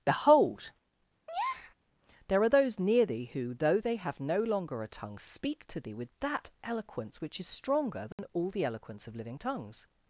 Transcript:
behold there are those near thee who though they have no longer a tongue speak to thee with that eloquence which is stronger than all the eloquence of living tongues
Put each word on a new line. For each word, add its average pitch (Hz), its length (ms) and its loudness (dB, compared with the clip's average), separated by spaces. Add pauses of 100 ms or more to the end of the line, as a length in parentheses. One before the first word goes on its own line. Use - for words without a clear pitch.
behold 156 680 6 (1600)
there 190 140 4
are 226 80 4
those 269 280 4
near 214 280 6
thee 120 260 -6
who 123 220 -4
though 156 260 4
they 233 160 -2
have 175 240 -6
no 160 220 0
longer 190 400 -2
a 110 60 -6
tongue 104 300 -10
speak - 480 0
to - 140 -6
thee - 140 -10
with 240 140 -6 (120)
that 285 300 -4 (140)
eloquence 214 560 -8
which 160 200 -8
is 180 80 -6
stronger 262 580 -2
than - 260 -10
all 180 180 -2
the 196 140 -2
eloquence 113 440 -6
of 113 80 -14
living 117 220 -10
tongues 170 480 -6 (240)